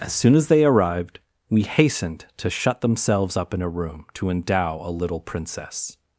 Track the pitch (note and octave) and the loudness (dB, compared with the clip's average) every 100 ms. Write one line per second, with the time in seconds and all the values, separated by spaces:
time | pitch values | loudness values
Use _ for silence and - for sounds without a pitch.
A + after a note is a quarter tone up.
0 | D#2+ - - D3+ D3 D#3 D3 A#2 F2+ F2 | -6 2 6 6 6 4 6 4 2 -2
1 | F2 - _ _ _ A2 G#2 - D3+ - | -8 -14 _ _ _ 0 2 2 2 2
2 | F2 D#2 - - F2+ - C3 B2 A#2 A#2 | -6 -8 -16 -8 -6 -2 -2 0 -2 0
3 | - G2+ F#2+ F#2+ F2 F2+ F2+ E2+ E2 D2+ | 0 0 0 -2 -4 -4 -4 -4 -6 -8
4 | - - F#2 F2+ E2+ F#2+ E2 D#2+ F2 E2+ | -16 -6 -2 -2 0 0 0 -6 -8 -6
5 | F2 E2 - F2 E2 - D2 - - - | -4 -6 -8 -8 -8 -12 -12 -12 -14 -16
6 | _ | _